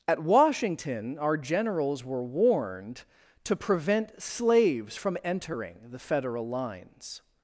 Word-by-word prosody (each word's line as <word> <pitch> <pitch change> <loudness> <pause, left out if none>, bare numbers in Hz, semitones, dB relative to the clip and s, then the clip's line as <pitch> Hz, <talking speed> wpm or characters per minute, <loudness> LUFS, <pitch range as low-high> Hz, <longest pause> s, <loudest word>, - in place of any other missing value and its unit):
At 165 -1 +1
Washington 165 - +3
our 150 +1 +1
generals 155 - -1
were 130 -1 -5
warned 125 - 0 0.4
to - - 0
prevent 205 +4 -1
slaves 230 - +2
from 190 - -3
entering 120 - -6
the 130 0 -13
Federal 125 -6 -3
lines. 120 -7 -8
150 Hz, 115 wpm, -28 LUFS, 120-195 Hz, 0.4 s, Washington